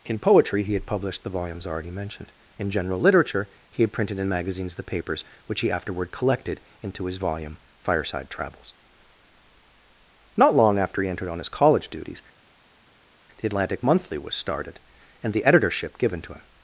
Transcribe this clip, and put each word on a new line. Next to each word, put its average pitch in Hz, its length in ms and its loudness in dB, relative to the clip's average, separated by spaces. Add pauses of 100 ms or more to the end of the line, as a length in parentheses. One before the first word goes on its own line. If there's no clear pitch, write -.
In 110 120 -2
poetry 151 460 6
he 101 100 -2
had 98 140 -2
published 98 360 -4
the 107 60 -6
volumes 87 380 -6
already 82 240 -6
mentioned. 101 400 -10 (260)
In 101 120 -4
general 92 300 0
literature 147 500 4 (200)
he - 140 2
had 110 100 0
printed 101 260 -2
in 95 80 -2
magazines 90 480 -4
the - 160 -10
papers 82 320 -6 (220)
which - 160 -4
he 107 100 0
afterward 90 420 -4
collected 123 500 -2 (220)
into 95 220 -8
his 92 120 -6
volume, 80 400 -4 (260)
Fireside 76 480 -2
Travels. - 440 -10 (1600)
Not 240 180 6
long 107 240 6
after 95 240 0
he 95 60 -2
entered 90 200 -4
on 85 100 -6
his 85 100 -8
college 143 420 4
duties, - 320 -12 (1160)
The 110 100 -6
Atlantic 98 380 -2
Monthly 147 340 0
was 73 200 -8
started, - 420 -6 (420)
and 110 120 -4
the 107 120 -2
editorship 123 520 4
given 92 260 -2
to - 120 -16
him. - 80 -20 (220)